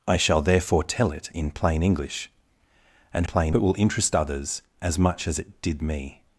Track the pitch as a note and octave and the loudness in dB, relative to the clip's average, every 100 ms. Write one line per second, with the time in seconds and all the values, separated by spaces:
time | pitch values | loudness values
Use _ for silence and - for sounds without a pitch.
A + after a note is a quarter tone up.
0 | - F2+ - D#2+ D2+ F2+ - E2+ - - | 2 2 4 2 4 2 4 0 0 -2
1 | G#2 D2 - E2+ D2+ - F2 D#2+ F2+ D#2 | -2 -2 -10 -6 -6 -2 0 2 2 0
2 | C#2+ - - _ _ _ _ _ _ _ | -2 -10 -12 _ _ _ _ _ _ _
3 | _ - F2 F#2 D#2+ A2 G2 F2+ G#2 - | _ -4 0 0 2 2 2 2 2 2
4 | - E2+ D2 C#2 C#2 - _ _ F2+ D#2+ | 0 0 0 -4 -6 -10 _ _ -4 2
5 | F2+ E2 - D#2 - - F2+ D2 D2+ D2 | 2 0 -4 -6 -8 -8 -6 -4 -4 -6
6 | C2+ - _ | -8 -16 _